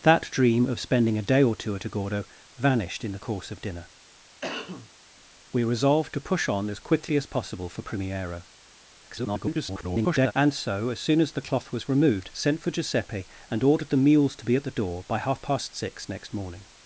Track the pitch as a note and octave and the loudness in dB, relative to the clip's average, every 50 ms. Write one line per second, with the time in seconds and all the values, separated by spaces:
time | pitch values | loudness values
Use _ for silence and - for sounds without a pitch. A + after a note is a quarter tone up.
0 | - D#3+ D#3+ E3 - - - - B2+ A#2+ A#2 A#2 B2 C#3 A#2+ - - - C3+ B2 | 8 6 6 6 2 -4 2 4 4 6 6 4 2 2 0 -4 -2 0 2 4
1 | A#2 A2+ A2 A2 G2+ - C3 C#3 C#3 A#2+ A2 - - A2+ G2+ F#2+ - G#2+ - G#2+ | 4 4 2 0 2 2 4 6 6 4 2 0 -4 -6 -4 -4 -6 -4 -4 -2
2 | G2 G2 G#2 G#2 G2 - - - - - - - A#2+ C#3 C3 A#2+ F#2 - - - | -2 -2 -2 -4 -4 -6 -16 -20 -20 -20 -10 0 0 2 2 2 0 -4 -6 -6
3 | - G#2+ G2 G2 - - G#2+ F#2+ - - G#2+ - - G#2 F2 F2 E2 - - - | -6 -6 -6 -6 -6 -4 -4 -4 -6 -10 -12 -8 -8 -8 -8 -8 -12 -16 -20 -20
4 | - - - - - - - - - - - - - - F3+ C3 A2+ - - - | -20 -20 -20 -20 -20 -20 -14 -10 -8 -8 -8 -8 -10 -12 -12 -14 -14 -20 -20 -20
5 | - - - - - - - - - - - B2 A#2 A2+ A#2+ A2 C3 C#3 C#3+ D#3 | -20 -20 -20 -20 -20 -20 -20 -20 -16 -4 -2 0 0 0 0 2 4 4 4 4
6 | D3+ - - - - - F#3+ E3+ - - G#2+ G2 G2+ G#2 G#2 - - - E3 D#3 | 0 -2 -6 -8 -4 -2 -2 -2 0 0 0 -2 -2 -4 -6 -8 0 0 0 0
7 | - - D3+ C#3+ C3+ - - C3 G2+ - - F#2+ F2+ F2 - - A2+ - - G2 | 2 0 0 0 -2 -2 -6 -6 -4 -4 -8 -8 -8 -8 -8 -10 -10 -6 -6 -4
8 | F#2+ F#2+ F#2+ F#2+ F#2+ F2 F2 E2+ F2 - - - - - - - - - - - | -4 -4 -4 -4 -4 -6 -8 -10 -12 -16 -20 -20 -20 -20 -20 -20 -20 -20 -20 -20
9 | - - - - B2 A2 G2+ G#2+ - D3 E3 E3 - - F#2+ F2+ - F2+ F2 A2 | -20 -18 -8 -8 -4 -4 -4 -2 -2 -2 -4 -4 -4 -4 -8 -6 -6 -2 0 2
10 | A2 F3 D#3+ - C3 A#2+ - C3+ C#3+ D3 C#3 - - - G2 G2 A2 B2+ A#2+ - | 2 2 2 2 2 2 2 2 2 2 2 0 -4 -4 -2 -2 -2 -4 -4 -4
11 | - - D#3 D#3+ D#3+ C#3+ - - - - C#3 B2 - - - A#2 - - C3 C#3 | 0 2 4 4 4 2 -2 -8 -4 -2 -2 -2 -2 -4 -8 -6 -2 0 2 4
12 | D#3 D3+ A2 F#2+ - - - - - D3 D3 D#3+ - F3 D3 F3 D3+ - - B2 | 4 4 4 2 -4 -8 -10 -2 0 0 0 0 -2 -4 -2 -2 -4 0 -2 -2
13 | - - A2 G2 F2+ - - - - - A#2+ A2 B2 C#3 D3+ D#3+ D3+ - D3 C3+ | -2 -2 -8 -8 -8 -10 -18 -20 -8 -4 -2 2 4 4 4 4 2 0 2 4
14 | C3+ D3 D3+ D3+ C#3+ C3+ - - A2 A2+ B2 C#3 - C3+ - - G#2+ F2+ F2 F2+ | 6 8 6 6 6 2 0 -4 0 0 0 0 0 -4 -4 -2 -2 -2 -4 -6
15 | F2+ - A#2 G#2+ - C3+ C3+ - - - C#3 B2 - - - - - F#2+ - - | -4 -4 -4 -2 -2 -2 -4 -4 -2 -2 -2 -2 -2 -8 -8 -8 -8 -8 -8 -10
16 | - - G2 F#2 - - - G#2 G2 F#2 E2+ G2 G2+ - - - - | -10 -10 -10 -10 -8 -8 -6 -6 -6 -6 -10 -12 -16 -20 -20 -20 -20